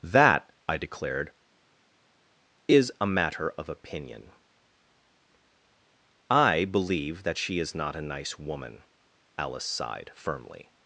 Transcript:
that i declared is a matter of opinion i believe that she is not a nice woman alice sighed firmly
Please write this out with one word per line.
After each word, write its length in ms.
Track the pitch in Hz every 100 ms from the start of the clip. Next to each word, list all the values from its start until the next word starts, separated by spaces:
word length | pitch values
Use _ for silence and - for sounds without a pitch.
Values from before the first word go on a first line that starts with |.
that 480 | 87 120 143 76 - _ -
i 100 | 80
declared 540 | 87 - 71 65 73 _ _ _ _ _ _ _ _ _ _ _ _ _ -
is 240 | 143 123 -
a 60 | 101
matter 440 | 92 80 - 80 -
of 100 | 76
opinion 640 | 76 - 80 67 55 52 - _ _ _ _ _ _ _ _ _ _ _ _ _ _ _ _ _ _ _
i 340 | 135 135 80 95
believe 580 | 98 90 90 104 90
that 140 | 92 80
she 220 | - 90
is 160 | 80
not 220 | 85 73 80
a 60 |
nice 360 | 76 71 71 -
woman 440 | 76 73 62 53 _ _ _ _ _ -
alice 260 | 71 65
sighed 460 | - - 62 50 50
firmly 580 | - - 69 50 50 - _